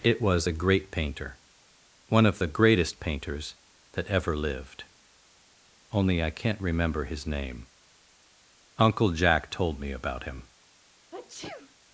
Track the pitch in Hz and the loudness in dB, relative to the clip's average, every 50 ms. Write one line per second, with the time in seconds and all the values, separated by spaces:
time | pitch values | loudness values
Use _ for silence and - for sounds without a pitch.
0 | - 117 110 - 117 98 90 85 82 90 80 78 82 92 95 95 - - - 92 | 4 2 2 4 2 2 2 2 2 -2 -2 0 2 4 4 4 2 -4 -4 -4
1 | 78 73 73 - - - - _ _ _ _ _ _ _ _ _ _ _ _ _ | -4 -4 -6 -8 -12 -14 -14 _ _ _ _ _ _ _ _ _ _ _ _ _
2 | _ _ 110 110 110 104 92 - 92 80 76 - 110 110 113 92 82 - - - | _ _ 6 6 6 6 4 2 -4 -4 2 4 6 6 6 4 2 -2 -4 -8
3 | - 87 76 71 - 80 73 73 78 - - _ _ _ _ _ _ _ - - | -6 -6 -6 -6 -6 -8 -8 -8 -8 -12 -16 _ _ _ _ _ _ _ -8 -8
4 | - - 98 90 82 87 78 73 76 76 67 65 67 - - - - _ _ _ | -4 0 0 0 0 0 -2 -2 -2 -4 -4 -6 -10 -14 -18 -20 -20 _ _ _
5 | _ _ _ _ _ _ _ _ _ _ _ _ _ _ _ _ _ _ - 101 | _ _ _ _ _ _ _ _ _ _ _ _ _ _ _ _ _ _ -2 0
6 | 98 95 90 85 82 78 73 - - 113 104 98 98 90 82 85 85 82 78 78 | 2 2 0 0 -2 -4 -4 -4 -4 -4 -4 -2 -4 -2 0 0 0 0 0 -4
7 | 69 62 82 73 71 78 73 71 69 65 62 60 64 _ _ _ _ _ _ _ | -6 -6 -8 -8 -6 -6 -6 -6 -6 -8 -10 -14 -16 _ _ _ _ _ _ _
8 | _ _ _ _ _ _ _ _ _ _ _ _ _ _ _ - 113 110 104 - | _ _ _ _ _ _ _ _ _ _ _ _ _ _ _ 4 4 4 4 4
9 | 120 98 85 78 90 87 80 73 - - - - 92 82 76 69 71 71 67 64 | 0 0 2 4 4 4 4 4 0 -6 -4 -2 -2 -2 -2 -4 -8 -8 -8 -6
10 | - 71 64 64 - - 65 64 - _ _ _ _ _ _ _ _ _ _ _ | -6 -6 -6 -6 -10 -10 -12 -12 -16 _ _ _ _ _ _ _ _ _ _ _
11 | _ _ 330 403 494 - - - - - 698 494 285 269 _ _ _ _ | _ _ -18 -18 -16 -16 -16 -14 -14 -14 -14 -16 -18 -20 _ _ _ _